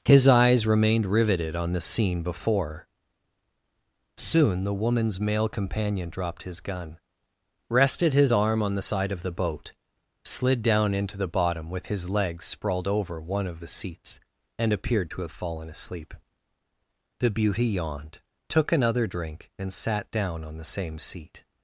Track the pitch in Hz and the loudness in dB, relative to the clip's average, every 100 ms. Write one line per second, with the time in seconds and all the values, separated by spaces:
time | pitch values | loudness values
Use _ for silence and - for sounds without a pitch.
0 | - 139 131 123 123 123 110 107 107 113 | 8 8 8 8 6 6 4 4 4 2
1 | 98 107 110 90 80 82 85 90 - - | 2 2 4 2 0 -2 0 0 0 0
2 | 101 87 82 - - 104 78 78 - _ | 2 0 -2 -4 -2 0 -2 -8 -16 _
3 | _ _ _ _ _ _ _ _ _ _ | _ _ _ _ _ _ _ _ _ _
4 | _ - - 160 131 90 98 101 113 120 | _ -6 0 4 4 2 -2 -2 0 0
5 | 113 95 104 107 110 - 98 110 104 98 | 0 0 -2 0 -2 -2 -4 -2 -2 -2
6 | 87 95 90 - 92 87 - 92 82 82 | -4 -4 -6 -6 -10 -8 -6 -8 -8 -14
7 | _ _ _ _ _ _ _ 120 139 - | _ _ _ _ _ _ _ 2 4 4
8 | 170 135 139 107 107 110 101 98 - 101 | 2 4 4 4 2 0 0 0 -2 -2
9 | 98 92 90 87 90 76 - _ _ _ | -2 -4 -6 -4 -4 -4 -14 _ _ _
10 | _ _ - - 127 127 110 107 104 98 | _ _ 0 2 2 2 2 2 2 0
11 | 101 98 92 95 87 82 82 90 - 104 | -2 -2 -2 2 0 0 -6 -8 -4 -4
12 | 87 104 92 82 - - 107 92 92 104 | -2 0 -2 -2 -6 -4 -2 -2 0 -2
13 | 95 82 80 101 95 82 82 - 95 85 | -2 -8 -4 -4 -2 -6 -6 -4 -4 -8
14 | - - _ _ _ - 113 104 - 113 | -12 -12 _ _ _ -4 -2 0 0 -2
15 | 85 - 85 - 87 80 80 76 - 90 | -2 -6 -8 -8 -8 -6 -8 -8 -6 -8
16 | 73 - _ _ _ _ _ _ _ _ | -10 -18 _ _ _ _ _ _ _ _
17 | _ _ 120 107 107 101 120 95 80 73 | _ _ -2 2 0 2 0 0 -2 -6
18 | 76 - _ _ _ 160 151 160 117 117 | -10 -18 _ _ _ 0 2 2 2 0
19 | 110 87 82 78 - - 95 - - 107 | -2 -4 -8 -10 -18 -10 -4 -2 -2 -2
20 | - 110 95 82 78 80 - - 85 80 | -4 -4 -2 -4 -8 -6 -4 -2 -4 -4
21 | - 87 78 - _ _ | -6 -6 -12 -20 _ _